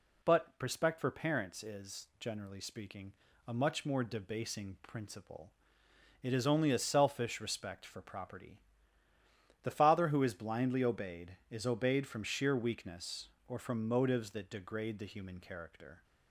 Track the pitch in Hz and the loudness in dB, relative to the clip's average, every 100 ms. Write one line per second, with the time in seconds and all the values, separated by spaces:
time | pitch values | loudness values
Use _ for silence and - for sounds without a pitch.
0 | _ _ - 165 - _ 131 - 160 160 | _ _ 6 6 4 _ -6 0 0 2
1 | 135 - 160 143 92 - 107 101 98 - | -4 -2 0 0 -2 -10 -10 -10 -12 -14
2 | - _ 117 107 98 98 - - 101 101 | -16 _ -6 -6 -8 -10 -10 -10 -12 -12
3 | 95 - _ _ - 117 147 156 147 135 | -14 -16 _ _ -6 0 0 0 -2 -2
4 | 113 113 95 110 113 - 98 92 - 113 | -2 -4 -4 -6 -4 -6 -8 -12 -12 -10
5 | 104 104 - - - _ _ _ _ _ | -10 -14 -14 -16 -16 _ _ _ _ _
6 | - _ 127 127 127 151 156 120 - 143 | -20 _ 0 2 4 4 6 2 4 6
7 | 143 - 120 - 107 - 101 87 - 98 | 4 4 -4 -4 -6 -6 -6 -10 -12 -16
8 | - 98 92 95 95 - _ _ _ _ | -10 -10 -10 -14 -18 -20 _ _ _ _
9 | _ _ _ _ _ _ 127 - 147 160 | _ _ _ _ _ _ -8 6 8 8
10 | 165 147 131 95 107 113 127 127 123 104 | 6 4 2 0 -4 0 2 4 2 2
11 | 95 85 87 92 _ 113 120 113 127 135 | -6 -8 -14 -16 _ -4 -2 2 2 2
12 | 135 113 101 - 139 131 117 107 98 87 | 0 -8 -6 0 2 2 0 -2 -8 -10
13 | - - - _ - 123 - 113 110 120 | -10 -10 -12 _ -10 -10 -4 -4 2 4
14 | 131 127 104 107 95 107 92 110 110 104 | 4 2 -2 -8 -8 -10 -6 -6 -4 -6
15 | 101 107 95 90 - 92 82 - 73 80 | -8 -10 -10 -12 -10 -12 -12 -16 -18 -18
16 | _ _ _ | _ _ _